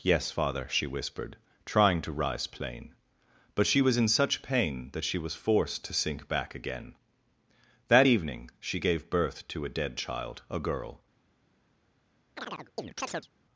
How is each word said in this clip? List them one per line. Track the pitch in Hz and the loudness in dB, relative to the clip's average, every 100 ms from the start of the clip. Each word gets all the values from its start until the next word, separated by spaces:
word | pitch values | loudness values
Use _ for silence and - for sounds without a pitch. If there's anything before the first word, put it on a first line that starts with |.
Yes, | 92 80 - | 4 2 2
father," | - 73 67 64 | -2 -2 -2 -2
she | - 71 | -4 -2
whispered, | 67 - - 58 - _ _ | -6 -6 -8 -10 -12 _ _
trying | - 110 104 85 | -2 4 6 4
to | 76 | -2
rise; | 73 71 60 - | -2 -2 -2 -8
plain | - 67 60 - _ _ _ _ _ _ | -8 -8 -8 -14 _ _ _ _ _ _
but | - 101 | 0 4
she | 139 | 4
was | 131 120 | 4 4
in | 113 | 4
such | - 143 - | 4 2 0
pain | - 131 87 65 64 | -2 0 0 -2 -6
that | 80 | -6
she | - 90 | -4 -4
was | 80 | -4
forced | - - 107 78 - | -4 2 2 2 -4
to | - | -6
sink | - - 73 - | -4 -4 -6 -4
back | 73 - | -4 -4
again. | 67 65 64 57 - _ _ _ _ _ _ _ _ _ | -8 -8 -8 -10 -18 _ _ _ _ _ _ _ _ _
That | 120 | 8
evening | 139 113 80 60 62 _ | 8 4 2 -8 -14 _
she | - 90 | -6 0
gave | 90 85 - | 2 0 0
birth | 87 78 - - | 0 0 -2 -10
to | 80 | -6
a | 71 | -4
dead | 71 71 62 | -4 -4 -6
child, | - 60 58 57 _ | -6 -6 -8 -10 _
a | 85 | -4
girl. | 82 69 57 - _ _ _ _ _ _ _ _ _ _ _ _ _ 294 240 185 - - 147 - 262 165 - _ _ | -2 -4 -6 -14 _ _ _ _ _ _ _ _ _ _ _ _ _ -14 -10 -12 -10 -12 -10 -8 -6 -6 -10 _ _